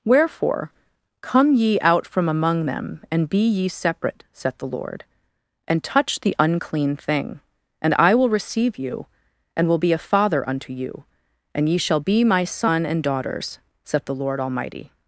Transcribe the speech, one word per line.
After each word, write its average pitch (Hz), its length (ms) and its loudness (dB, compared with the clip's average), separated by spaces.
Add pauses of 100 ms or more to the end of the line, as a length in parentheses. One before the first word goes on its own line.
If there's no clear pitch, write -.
Wherefore 262 640 2 (500)
come 285 320 4
ye 226 280 4
out 170 260 2
from 175 200 0
among 160 400 0
them, 156 460 -6
and 165 180 0
be 202 180 0
ye 190 200 0
separate, - 640 -4
saith - 280 -6
the 139 80 -8
Lord, 131 360 -8 (640)
and 165 160 0
touch - 380 0
the - 180 -2
unclean 156 560 0
thing; 147 460 -4 (400)
and 160 140 2
I 180 200 6
will 254 140 4
receive 220 480 -2
you, 131 300 -6 (480)
and 170 120 2
will 165 120 2
be 165 160 2
a 160 60 0
father 196 480 0
unto 135 260 -6
you, 127 320 -10 (500)
and 151 140 0
ye 170 100 2
shall 156 220 0
be 208 260 2
my 190 200 2
son 165 400 -2
and 165 200 -2
daughters, - 560 -6 (240)
saith - 220 -4
the 139 80 -4
Lord 135 260 -4
Almighty.'" 131 500 -6 (180)